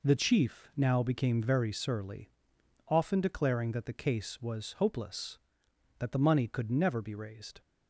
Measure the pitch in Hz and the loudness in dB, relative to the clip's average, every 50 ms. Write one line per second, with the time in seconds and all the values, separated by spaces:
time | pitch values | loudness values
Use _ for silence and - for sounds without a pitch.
0 | - 139 143 - - - 247 214 139 110 - - - - _ 143 139 131 127 123 | 4 2 2 2 4 4 4 4 4 2 -2 -10 -20 -10 _ 0 2 4 4 2
1 | 123 123 123 - 131 123 117 117 110 120 135 131 120 107 101 - - - 123 107 | 2 0 0 0 0 2 2 2 2 2 2 2 0 -2 -4 -4 -4 -4 -4 -4
2 | 98 95 101 - 110 _ _ _ _ _ _ _ _ _ _ _ _ - 156 165 | -4 -8 -12 -14 -16 _ _ _ _ _ _ _ _ _ _ _ _ 2 2 2
3 | 160 - 196 196 175 185 - - 151 135 123 120 117 117 110 120 - - 113 - | 2 2 0 0 0 0 -2 0 0 2 2 2 0 -2 -2 -4 -6 -6 -10 -4
4 | - 143 120 110 98 - - - 120 117 113 110 107 - - - 196 214 - 123 | -2 -2 -2 -2 -4 -8 -12 -8 -6 -6 -6 -6 -8 -12 -4 -2 -2 0 0 -4
5 | 104 90 - - - - - _ _ _ _ _ _ _ _ _ _ _ _ _ | -8 -8 -10 -12 -12 -12 -14 _ _ _ _ _ _ _ _ _ _ _ _ _
6 | 123 110 - 131 139 156 160 147 123 107 - - 117 107 123 139 180 185 127 113 | -8 -4 0 4 4 6 6 4 2 0 -2 -4 -2 0 0 2 2 2 0 -2
7 | 101 110 104 101 107 107 110 107 107 - - - _ _ _ _ _ | -6 -6 -10 -10 -10 -14 -14 -18 -18 -18 -18 -20 _ _ _ _ _